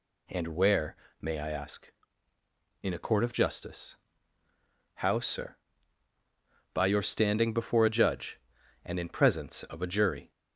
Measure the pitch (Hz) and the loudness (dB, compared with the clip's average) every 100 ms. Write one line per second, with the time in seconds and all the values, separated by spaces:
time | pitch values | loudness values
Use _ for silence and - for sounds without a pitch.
0 | _ _ _ 90 82 80 98 92 78 - | _ _ _ -6 -4 2 4 4 0 -10
1 | - _ 82 78 76 73 71 - - _ | -20 _ -6 -4 -4 -4 -6 -12 -16 _
2 | _ _ _ _ _ _ _ _ 98 87 | _ _ _ _ _ _ _ _ -6 -6
3 | - 104 120 - 90 - - - - - | 0 0 2 0 0 0 -8 -12 -14 -16
4 | _ _ _ _ _ _ _ _ _ - | _ _ _ _ _ _ _ _ _ -2
5 | 95 110 - - - - _ _ _ _ | 0 0 -2 -4 -6 -14 _ _ _ _
6 | _ _ _ _ _ _ _ - 95 101 | _ _ _ _ _ _ _ 0 2 2
7 | 98 - 104 107 117 113 - 117 110 107 | 0 2 2 4 2 0 0 4 4 4
8 | 101 67 - - _ _ _ _ - 90 | 2 2 -10 -14 _ _ _ _ -6 -6
9 | 85 - 139 80 71 - - 80 90 92 | -6 2 2 2 -6 -8 -8 -6 -4 0
10 | 101 71 - _ _ | 0 0 -12 _ _